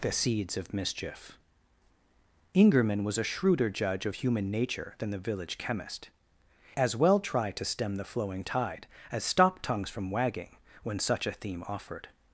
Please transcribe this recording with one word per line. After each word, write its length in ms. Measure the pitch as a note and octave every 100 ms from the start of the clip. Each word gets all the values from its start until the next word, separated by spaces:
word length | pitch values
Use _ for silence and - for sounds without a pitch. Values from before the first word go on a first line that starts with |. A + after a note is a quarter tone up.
The 100 | A2+
Seeds 460 | - B2+ A2 F#2 -
of 160 | F2+
Mischief 640 | G2+ F#2 - E2 - - - _ _ _ _ _ _ _ _ _ _ _
Ingerman 480 | F#3 G#3+ C#3 A2 G#2
was 160 | G#2 G2+
a 40 |
shrewder 460 | G#2+ - F#3+ D#3 A2+
judge 380 | F#2+ G2 F#2+ G#2+
of 80 |
human 360 | - B2+ A2+ G2
nature 460 | G#2+ B2 - E2 -
than 120 | A2
the 80 | G2+
village 400 | F#2+ G2+ E2 -
chemist. 520 | - A2 - - - _ _ _ _ _ - -
As 180 | B2 A2+
well 240 | E3 G3+
try 320 | G3+ B2+ G#2+
to 140 | - -
stem 300 | - G#2+ G2
the 80 | F#2+
flowing 400 | A#2+ G2+ F#2 -
tide 420 | C3 A2 E2 - - -
as 140 | A2+ -
stop 360 | - F#3 -
tongues 280 | - A2 F#2+
from 200 | - F#2+
wagging 460 | G#2 B2+ G2 E2+ - _ -
when 160 | - G#2
such 260 | - A#2 A2
a 80 |
theme 320 | - G#2 F2+ F2+
offered. 400 | G2+ - E2+ - _ _